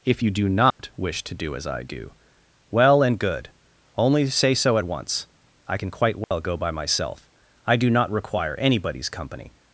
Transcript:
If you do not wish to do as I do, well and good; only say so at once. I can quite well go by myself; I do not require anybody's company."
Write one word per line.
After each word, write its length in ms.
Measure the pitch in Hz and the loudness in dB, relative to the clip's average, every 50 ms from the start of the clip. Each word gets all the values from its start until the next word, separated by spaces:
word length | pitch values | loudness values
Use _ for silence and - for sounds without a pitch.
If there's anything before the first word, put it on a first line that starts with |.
| _ | _
If 200 | 127 123 - | 0 0 2
you 100 | 120 107 | 2 0
do 160 | 95 104 104 | 2 2 0
not 420 | 98 95 101 120 131 - _ - - _ | 2 2 4 4 4 2 _ -18 -18 _
wish 280 | - 92 87 76 - - | -6 -6 -4 -4 -6 -10
to 100 | - - | -10 -10
do 220 | - 82 76 69 | -8 -6 -6 -6
as 100 | 67 78 | -6 -8
I 160 | 73 65 62 64 | -8 -8 -8 -10
do, 300 | 67 73 64 53 - - _ _ _ _ _ _ _ _ _ _ _ | -10 -12 -12 -12 -14 -18 _ _ _ _ _ _ _ _ _ _ _
well 320 | 104 113 123 135 143 143 139 | 2 6 6 8 8 6 6
and 160 | 123 117 95 | 2 2 0
good; 300 | - 98 78 62 58 - _ _ _ _ _ _ _ _ _ | 0 -2 -2 -4 -8 -14 _ _ _ _ _ _ _ _ _
only 320 | - 113 131 143 147 143 135 | 0 2 4 4 4 2 2
say 260 | - - - 131 131 | 2 2 2 2 2
so 220 | - - 135 113 | 2 2 2 2
at 80 | 110 | 2
once. 440 | 92 87 87 69 52 - - - - _ _ _ _ _ _ _ _ | 0 -2 -6 -6 -6 -6 -8 -8 -8 _ _ _ _ _ _ _ _
I 120 | - 92 | -6 -6
can 120 | 98 - 95 | -4 -4 -6
quite 280 | - - 120 113 - | -2 0 0 0 0
well 240 | 95 107 _ 92 85 | -2 -4 _ -4 -4
go 160 | 80 92 87 | -2 -4 -4
by 140 | 78 85 85 | -2 -4 -4
myself; 580 | 80 78 73 - - - 87 60 - - _ _ _ _ _ _ _ _ _ | -4 -4 -4 -2 -2 -2 -2 -6 -8 -12 _ _ _ _ _ _ _ _ _
I 120 | - 120 | 0 2
do 120 | 120 123 123 | 2 4 4
not 220 | 117 120 120 87 | 4 2 2 2
require 460 | 104 107 98 - - 95 85 78 71 | -2 -4 -4 -2 -4 -2 -2 -4 -4
anybody's 520 | - 131 135 127 107 92 87 65 65 71 - | 0 0 2 2 2 -2 -4 -6 -6 -8 -8
company." 440 | - - 78 69 73 65 50 - _ _ _ _ | -8 -8 -10 -10 -10 -14 -16 -18 _ _ _ _